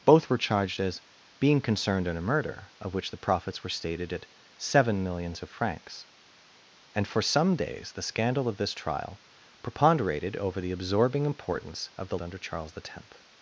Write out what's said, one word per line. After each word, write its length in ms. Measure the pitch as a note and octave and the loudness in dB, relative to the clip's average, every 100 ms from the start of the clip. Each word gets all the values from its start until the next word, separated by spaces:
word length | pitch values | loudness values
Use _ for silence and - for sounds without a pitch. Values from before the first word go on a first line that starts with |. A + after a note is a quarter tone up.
Both 260 | - D#3+ - | 10 8 8
were 80 | B2 | -2
charged 440 | - G#2 G2 - | 2 2 2 0
as 220 | F#2+ F2 - - - - | -2 -4 -14 -20 -20 0
being 220 | C#3 C#3+ | 4 4
concerned 460 | B2 G#2 - F#2+ F2 | 4 0 2 0 0
in 100 | E2 | -2
a 40 | |
murder, 500 | F2+ D3 - - F#2+ - | 0 0 -2 -8 -16 -12
of 140 | F#2 | -6
which 180 | F#2 - | -4 -6
the 60 | - | -6
profits 460 | - F2+ - - | 0 0 0 -8
were 60 | F#2 | -8
stated 440 | - E2+ E2 F2 | -6 -4 -4 -4
at 140 | F2 - - - - | -6 -8 -20 -20 -12
seven 460 | - C#3+ A#2 G2 | 2 4 4 0
millions 400 | F#2 F2 E2+ E2+ | 0 -2 -6 -8
of 60 | - | -12
francs; 580 | - A2+ D#2+ - - - - - - - - - - - | -4 -4 -4 -12 -18 -18 -20 -20 -20 -20 -20 -20 -20 -6
and 120 | G#2+ G2 | -4 0
for 140 | A2+ | 0
some 360 | - C#3+ F3+ F3+ | 2 2 4 2
days 340 | E2+ - - | -2 -6 -10
the 100 | - | -10
scandal 460 | - - A2+ C3 B2 | -6 0 0 2 -2
of 100 | G2+ | -2
this 160 | G2+ | -4
trial 460 | - - C#2+ - F#2 - - - - | -4 -4 -4 -6 -14 -20 -20 -20 -12
preponderated 760 | - - D3 E3 F#2+ D2+ F2 - | -10 4 4 4 2 0 -2 -2
over 240 | G2 F#2 | -4 -2
the 100 | F2+ | -4
absorbing 540 | F2+ F2+ G2+ B2 C#3 | -4 0 2 2 2
importance 640 | D3 C#3 - E2 - D2+ - - | -2 -4 -6 -6 -6 -12 -12 -10
of 100 | F#2 | -6
the 100 | F#2 | -6
under 160 | F2 F#2+ | -6 -10
Charles 400 | - E2 D#2+ - | -8 -8 -8 -12
X. 460 | - - - - - - | -14 -16 -18 -20 -20 -20